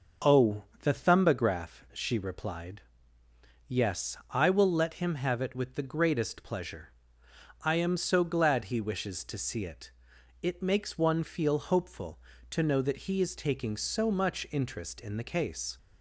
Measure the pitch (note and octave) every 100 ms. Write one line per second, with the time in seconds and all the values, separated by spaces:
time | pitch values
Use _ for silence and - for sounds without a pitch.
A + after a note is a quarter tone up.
0 | _ _ D3 C#3+ A2+ G2+ - _ D3 C3+
1 | - F3+ F3 C3 A2+ F2+ E2 - - -
2 | - A2+ F#2+ F2 G#2+ E2+ E2+ G#2 - _
3 | _ _ _ _ - _ - B2 A2+ E2+
4 | - - - B2 D#3+ F#3+ G3 E3 D#3+ -
5 | F3 D3 C3+ A#2+ B2+ B2+ B2+ - C3+ D3+
6 | E3 C3+ A2 - - B2 - D#2 - _
7 | _ _ - - - - D#3 E3 F3 F3+
8 | - F3+ E3+ E3 D#3+ B2+ G2 A#2 G#2 G#2
9 | G#2 F2+ - G#2 - A#2 F2+ D#2 - _
10 | - - - - F3 - F#3 G3+ G3+ -
11 | D#3+ D#3+ D#3+ - D3+ D3 - F#3 F3+ -
12 | F2 D#2 - - - - D#3+ C3+ C3 C#3
13 | - F#3+ F3+ - D#3 B2+ A2+ G#2+ - -
14 | A3+ F#3+ F#3 - - D3 B2+ - E2+ -
15 | G#2 G#2+ A#2+ F3 B2 E2 - - _ -